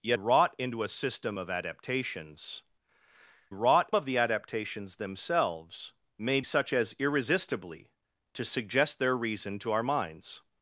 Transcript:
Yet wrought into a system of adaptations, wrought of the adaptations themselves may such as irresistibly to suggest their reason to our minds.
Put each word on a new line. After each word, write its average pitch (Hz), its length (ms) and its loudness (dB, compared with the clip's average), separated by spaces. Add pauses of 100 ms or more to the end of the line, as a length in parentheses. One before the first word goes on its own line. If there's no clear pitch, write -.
Yet 113 180 2
wrought 123 440 4
into 123 260 -2
a 104 60 -2
system 117 500 -4
of 90 120 -6
adaptations, 87 1120 -6 (880)
wrought 120 460 6
of 180 100 2
the 131 120 0
adaptations 107 800 0
themselves 95 960 -2 (260)
may 131 240 2
such 139 300 0
as 117 260 2
irresistibly 131 920 -2 (440)
to 120 100 -4
suggest 127 540 0
their 127 180 2
reason 107 420 -4
to 110 140 -2
our 110 100 2
minds. 98 600 -4 (180)